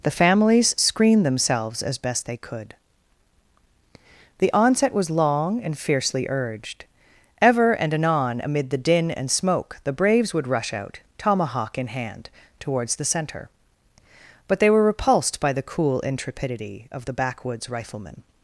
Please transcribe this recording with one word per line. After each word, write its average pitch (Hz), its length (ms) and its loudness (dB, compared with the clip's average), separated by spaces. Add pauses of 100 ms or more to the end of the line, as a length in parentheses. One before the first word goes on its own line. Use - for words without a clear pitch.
The 147 80 0
families 214 640 4
screened 220 480 4
themselves 123 580 -2
as 127 160 -4
best 123 260 -4
they 120 120 -8
could. 110 360 -12 (1700)
The 190 120 2
onset 247 420 4
was 180 180 0
long 160 520 0
and 156 140 -6
fiercely 135 500 -2
urged; 117 580 -8 (540)
ever 233 340 6
and 156 200 0
anon, 151 520 0
amid 147 240 -2
the 139 80 -2
din 165 340 2
and 131 180 -6
smoke, - 540 -2
the 143 80 -2
braves 208 420 2
would 147 140 -2
rush 120 240 -2
out, 101 300 -10 (160)
tomahawk 135 600 -2
in 127 100 -6
hand, 113 420 -10 (320)
towards 127 340 -4
the 135 80 -8
center; - 460 -6 (1000)
but 190 120 0
they 214 100 6
were 214 160 6
repulsed 214 560 2
by 143 100 2
the 135 100 -2
cool 139 380 0
intrepidity 117 960 -6
of 120 100 -10
the 135 80 -6
backwoods 127 560 -6
riflemen. 110 560 -10 (200)